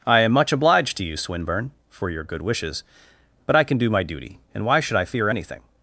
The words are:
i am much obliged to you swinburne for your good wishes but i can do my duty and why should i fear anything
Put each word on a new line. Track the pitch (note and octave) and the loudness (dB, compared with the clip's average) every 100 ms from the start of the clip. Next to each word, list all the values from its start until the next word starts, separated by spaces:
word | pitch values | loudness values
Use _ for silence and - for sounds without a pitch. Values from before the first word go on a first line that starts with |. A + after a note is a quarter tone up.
i | - A#2 | 4 4
am | A2+ | 6
much | B2+ D3+ | 4 4
obliged | C#3+ D#3 F3+ C#3 - | 2 4 4 0 -6
to | |
you | E2+ D2+ | -6 -6
swinburne | - F2 E2 F2+ B2+ _ _ | -6 -6 -4 -4 -6 _ _
for | - F#2 | -8 -6
your | D#2+ | -6
good | D#2+ D#2+ | -8 -6
wishes | F2 A#2 D#2+ C#2+ _ _ _ _ _ _ | -4 -4 -6 -10 _ _ _ _ _ _
but | - | 0
i | D3+ | 2
can | D3 C3 | 2 0
do | A#2 | 2
my | G#2 | 0
duty | E2 D2+ A#1+ - _ | -2 -10 -12 -20 _
and | G#2 | -8
why | G#2+ D3+ | 0 0
should | C#3 G2+ | 0 -2
i | |
fear | F2+ B2 G#2 | -2 -2 0
anything | A2 D#2 - _ _ | -2 -6 -16 _ _